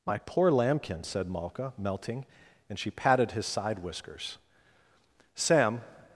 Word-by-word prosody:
"My -, -, -1 dB
poor 180 Hz, +1 st, +3 dB
lambkin," 130 Hz, -, +2 dB
said 95 Hz, 0 st, -4 dB
Malka, 90 Hz, +10 st, -6 dB
melting. 100 Hz, +6 st, -5 dB, 0.4 s
And -, -, -9 dB
she -, -, -3 dB
patted 130 Hz, -4 st, +4 dB
his 110 Hz, -2 st, -4 dB
side 110 Hz, +1 st, -2 dB
whiskers. 90 Hz, -2 st, -9 dB, 1.0 s
Sam 115 Hz, +3 st, +4 dB
110 Hz, 125 wpm, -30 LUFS, 95-130 Hz, 1.0 s, patted